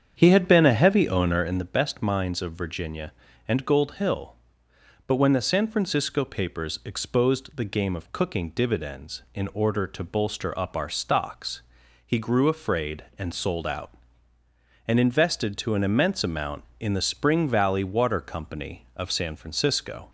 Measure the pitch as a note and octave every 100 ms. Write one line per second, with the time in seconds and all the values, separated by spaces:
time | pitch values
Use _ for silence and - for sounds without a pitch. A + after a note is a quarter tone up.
0 | _ - F3 G3 F3+ E3+ D#3 A2 F3+ G3+
1 | - F#2 F2 F2 E2+ F#2 F2+ - D3 -
2 | G#2 G2 F#2 F2 F2+ E2 E2+ - E2 D#2
3 | D2+ _ - - - B2 B2+ D3 C#3+ -
4 | G3 A2+ - - _ _ _ _ _ _
5 | - C3 C#3 C3+ - F#3 A3 A3 F#3+ D3
6 | - - C3 - F2+ - D#2+ - - -
7 | - B2+ B2+ C3 - C3 G#2+ G#2+ G2 F2
8 | - - F3+ G2 E2+ F#2 A#2+ G2 D2 C#2
9 | D2+ - - - G2 G#2 G#2+ G2+ F#2 -
10 | F2+ G#2+ G#2 - E2+ - F#2 D#2 D2 -
11 | - C3+ - - - - _ - _ _
12 | _ A#2+ A2+ B2 C#3+ D#3 - E2+ D2+ D2+
13 | - - F#2 - G2 E2+ D#2 C#2+ - -
14 | _ _ _ _ _ _ _ _ - A#2
15 | B2 B2+ E3+ - G#2+ G2 - G#2 G2 A2
16 | F3+ G3 F2+ D#2+ D2 D2 - _ A2 G2
17 | - - C#3+ E3 D3+ A2+ G2 G2 F#2+ G#2+
18 | A#2+ G2 - E2+ D#2 D#2 C#2+ E2+ - -
19 | F2+ - E2+ D#2 E2 - C#3+ - - A1
20 | -